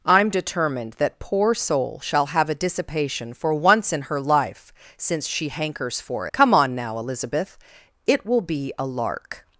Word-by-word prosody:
I'm 195 +4 +7
determined 155 - -2
that 145 +4 -2
poor 205 +3 +2
soul 150 - -1
shall 145 -1 +1
have 160 +1 +1
a 155 - -1
dissipation 150 -8 -3
for 155 +5 -1
once 190 +6 +5
in 150 -3 -2
her 145 +2 -3
life 145 0 0 0.2
since 160 -4 -2
she 155 -3 -2
hankers 150 -5 -4
for. - - -6
Come 275 -2 +6
on 140 -4 +5
now, 115 -2 -5
Elizabeth. 130 +9 -4 0.5
It 275 - +3
will 240 0 +2
be 145 -6 -5
a 135 - -3
lark." 125 -3 -6
150 Hz, 170 wpm, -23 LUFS, 135-180 Hz, 0.5 s, I'm